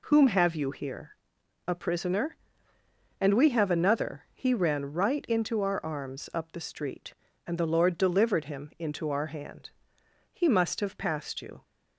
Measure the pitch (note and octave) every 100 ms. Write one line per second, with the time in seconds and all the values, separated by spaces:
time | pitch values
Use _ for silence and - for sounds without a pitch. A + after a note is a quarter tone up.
0 | - D4 C4+ F3+ F3 D#3+ C3+ - C#3 A#2
1 | D3 - _ _ _ _ - F3 - F3
2 | F3+ F#3+ D4 - _ _ _ _ _ _
3 | _ _ G3 G#3 D4 A#3+ G3 E3+ F3+ A3
4 | B2 - _ _ B3+ A#3+ E3+ D3 C#3+ D3+
5 | G#3 D4 - A3+ A3 A3 G3 G3 D#3+ D3
6 | C3+ C3+ - D#3+ D#3+ E3+ - - D3 -
7 | - - _ _ - E3+ D#3+ E3 F3+ F3
8 | F#3+ F3 A3+ F#3 D3 C#3+ D3 _ D#3+ D3
9 | D#3 C#3+ D#3 D3+ C#3+ - - _ _ _
10 | _ _ _ _ F4 G3 F3 - G3+ -
11 | F#3+ D3+ - - - - _ _ _